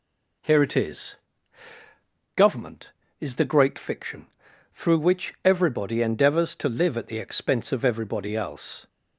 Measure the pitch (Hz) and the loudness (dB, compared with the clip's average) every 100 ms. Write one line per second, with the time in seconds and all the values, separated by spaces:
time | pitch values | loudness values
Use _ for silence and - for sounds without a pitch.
0 | _ _ _ _ - 156 143 143 85 73 | _ _ _ _ 2 4 4 0 -2 -8
1 | - - _ _ _ _ - - - _ | -16 -18 _ _ _ _ -20 -20 -20 _
2 | _ _ _ - 202 139 82 82 - _ | _ _ _ 2 4 2 -12 -16 -20 _
3 | _ _ 143 123 131 151 135 - - - | _ _ -8 -2 2 4 4 0 -8 -8
4 | - - - _ _ _ _ - 170 165 | -8 -14 -18 _ _ _ _ -6 0 2
5 | 160 185 - - 185 180 175 120 98 117 | 2 0 -4 0 2 4 0 0 -2 0
6 | 113 110 139 156 170 - 139 117 175 117 | 0 4 4 4 -2 -2 -4 0 -2 -2
7 | - 110 98 - - 123 - 123 127 113 | -6 -8 -6 -6 -2 -2 -2 -2 0 -2
8 | 104 110 101 107 87 73 - - - _ | -4 -4 -4 -4 -6 -8 -16 -16 -20 _
9 | _ | _